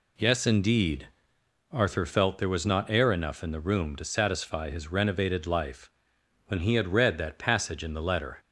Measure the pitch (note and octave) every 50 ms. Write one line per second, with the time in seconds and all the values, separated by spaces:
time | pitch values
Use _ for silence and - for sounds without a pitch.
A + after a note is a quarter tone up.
0 | _ _ _ - G#2+ A2+ B2+ A#2+ - A#2+ A2 G#2 F#2+ G#2+ A#2+ A2+ F#2+ E2 D2 C#2+
1 | - - _ _ _ _ _ _ _ _ _ _ _ _ E3+ B2+ G#2 F#2 - G2+
2 | F2 D#2+ - G#2+ F#2+ F#2+ F#2+ - G2 F#2+ F#2 E2+ D#2+ G2+ F#2+ F#2+ A2 - G#2+ A2+
3 | C3 B2 G2 F2 E2 D2+ D2 - - D#2+ D#2 D#2 D#2 F#2 G#2 G2 E2 D2+ C#2+ -
4 | E2 - - - G#2+ G2+ F2+ - - - - D#2+ D#2 D2+ D2+ E2+ D2+ D#2 F2 G2
5 | G#2 G#2 F#2 F#2+ G2 F#2 F2+ F2+ D#2 E2+ E2+ E2+ D2+ C2+ C2 - - _ _ _
6 | _ _ _ _ _ _ _ _ _ _ G#2 F2 E2 G#2+ A#2+ A#2 G2+ F2+ F2+ A2+
7 | B2+ A#2 E2 D#2 E2 D#2 - _ - - A#2 G#2 - - E2+ - E2 D#2+ D#2 D#2
8 | D#2+ F#2 F2+ E2 D2 C2 - - _ _